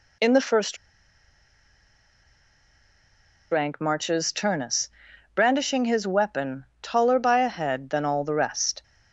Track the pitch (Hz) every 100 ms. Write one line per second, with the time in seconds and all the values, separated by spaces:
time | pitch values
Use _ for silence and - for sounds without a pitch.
0 | _ _ 233 262 - 220 202 - _ _
1 | _ _ _ _ _ _ _ _ _ _
2 | _ _ _ _ _ _ _ _ _ _
3 | _ _ _ _ _ 160 147 151 156 151
4 | - 165 160 - 208 170 120 - - _
5 | - - _ - 226 269 277 262 240 233
6 | 196 190 208 139 135 131 - _ - 233
7 | 240 254 247 247 254 202 147 131 135 147
8 | 147 147 143 151 135 - - - _ _
9 | _